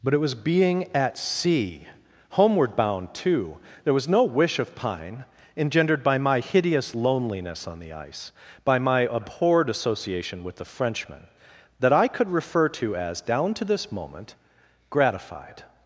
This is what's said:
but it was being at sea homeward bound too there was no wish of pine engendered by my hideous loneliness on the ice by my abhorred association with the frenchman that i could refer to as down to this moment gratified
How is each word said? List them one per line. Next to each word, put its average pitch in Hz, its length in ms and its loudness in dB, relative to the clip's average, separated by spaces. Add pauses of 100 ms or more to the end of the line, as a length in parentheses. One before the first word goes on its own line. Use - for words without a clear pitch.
but 131 100 2
it 147 40 4
was 147 180 0
being 180 600 2
at 135 220 0
sea 107 720 -2 (440)
homeward 190 440 4
bound 98 380 0
too 101 440 -2 (260)
there 143 100 2
was 135 140 0
no 196 160 4
wish 160 340 2
of - 180 -6
pine 101 500 -8 (320)
engendered 156 460 2
by 135 140 4
my 135 220 2
hideous 165 580 0
loneliness 117 760 -2
on 85 120 -12
the 80 140 -14
ice 76 400 -14 (320)
by 131 140 4
my 127 240 2
abhorred 123 680 0
association 98 720 -4
with 90 140 -10
the - 80 -12
frenchman - 640 -6 (520)
that 127 140 4
i 175 160 6
could 214 200 -2
refer 165 420 2
to 107 260 -4
as 87 240 -4
down 156 340 -2
to 220 100 -6
this 196 280 -4
moment 82 420 -12 (560)
gratified 107 720 -2 (220)